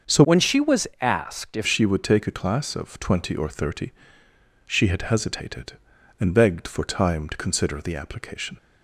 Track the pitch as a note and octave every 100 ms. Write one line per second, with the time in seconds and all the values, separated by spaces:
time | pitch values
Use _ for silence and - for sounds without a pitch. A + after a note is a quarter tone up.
0 | - - D3 F3 - C#4 D4 B3 - _
1 | B2 F2+ - - - G#2+ G#2 - G#2+ F#2+
2 | - G#2+ - - F#2 A#2 - - - -
3 | - F2+ - - D#2 - D2 - - _
4 | - _ _ _ _ _ _ - G2+ F#2+
5 | - A2 - - - - - - _ _
6 | _ _ F#2 F#2+ A2+ E2+ - - - -
7 | F#2 D#2+ D2+ - - - E2+ C#2+ F2+ D#2
8 | - - - - - - _ _